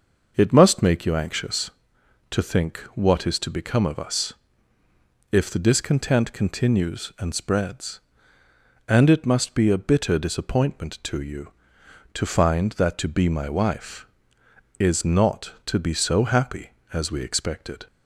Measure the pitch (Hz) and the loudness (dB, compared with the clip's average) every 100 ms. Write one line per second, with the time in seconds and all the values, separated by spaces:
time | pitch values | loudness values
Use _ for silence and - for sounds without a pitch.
0 | _ _ _ - 101 131 185 - 92 85 | _ _ _ 0 4 8 6 6 0 2
1 | 90 80 78 - - - - _ _ _ | -2 -4 -4 -8 -8 -8 -10 _ _ _
2 | _ _ _ - - 92 82 - - - | _ _ _ -6 -2 -2 -2 -6 -14 0
3 | 95 87 90 - - 87 - 120 92 - | 2 2 0 -4 -6 -8 -2 0 0 -2
4 | - - - - _ _ _ _ _ _ | -8 -6 -8 -12 _ _ _ _ _ _
5 | _ _ _ 101 - 87 101 - - 143 | _ _ _ 0 0 0 2 0 0 -2
6 | - 127 - - 98 - 123 110 85 101 | 2 0 0 -2 -4 0 0 2 0 -6
7 | - - 90 - - 101 95 127 - - | -12 -8 -6 -6 -2 -2 -2 -10 -16 -16
8 | _ _ _ _ _ _ _ _ - 113 | _ _ _ _ _ _ _ _ 0 4
9 | 143 156 120 123 - - 107 95 - 143 | 6 4 2 0 0 0 2 2 2 0
10 | - 82 87 - - 127 139 - 80 - | 2 0 0 -6 -2 -2 -2 -4 -12 -10
11 | - 76 71 71 71 _ _ _ - - | -8 -8 -8 -10 -14 _ _ _ -20 -20
12 | _ - - - 82 82 104 - 87 - | _ -8 -2 4 4 4 0 0 -2 0
13 | 82 78 87 78 71 78 107 - - - | -4 0 2 0 -2 -2 -2 -2 -10 -18
14 | - _ _ _ _ _ _ _ 92 80 | -20 _ _ _ _ _ _ _ 0 0
15 | 85 90 107 - - - - 101 82 80 | 0 2 2 0 -14 -14 -4 -2 -2 -4
16 | - 85 123 123 131 - - _ _ 85 | 0 0 2 0 -2 -10 -14 _ _ -8
17 | 76 73 62 - 87 78 - 65 - _ | -6 -6 -6 -6 -6 -8 -12 -16 -18 _